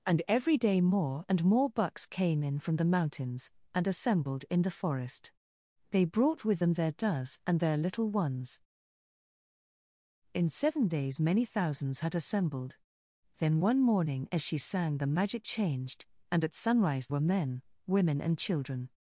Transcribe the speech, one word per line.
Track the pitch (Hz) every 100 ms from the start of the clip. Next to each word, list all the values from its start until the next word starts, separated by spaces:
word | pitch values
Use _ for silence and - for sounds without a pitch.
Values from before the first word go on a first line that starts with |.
And | - 160 -
every | 233 320 294
day | 226 190
more | 180 202 143 135 -
and | 185
more | 175 226 269
bucks | - 185 - -
came | - 180 156
in | 143 143
from | - 160
the |
mountains, | 170 180 156 - 127 123 - - -
and | 185 185
assembled | 185 254 185 139 135 -
in | 175
the | 180
forest. | - 180 135 123 - - _ _ _ _ _ _
They | 190
brought | 175 208 277 320
with | 214 180
them | 175
their | 170 160
does | - 220 143 127 -
and | - 170
their | 160 151
little | 170 208 220
ones. | 202 156 127 127 - _ _ _ _ _ _ _ _ _ _ _ _ _ _ _ _ _
In | 180 170
seven | - 294 311 202
days | 156 135 139
many | 156 196 240
thousands | 214 170 143 135 131
had | 165
assembled. | 170 - 208 170 135 127 - _ _ _ _ _ _
Then | 156 160
one | 190 262
morning | 254 208 156 135 135
as | 170
she | - 151
sang | - 185 165 143
the | 139
magic | 156 202 233
changed, | - - 190 131 131 - - - _
and | 175
at | 160
sunrise | - 226 240 185 135 127
were | 143
men, | 156 190 139 127 - - -
women, | 196 175 143
and | 165 160
children. | - 160 135 131 127 _ _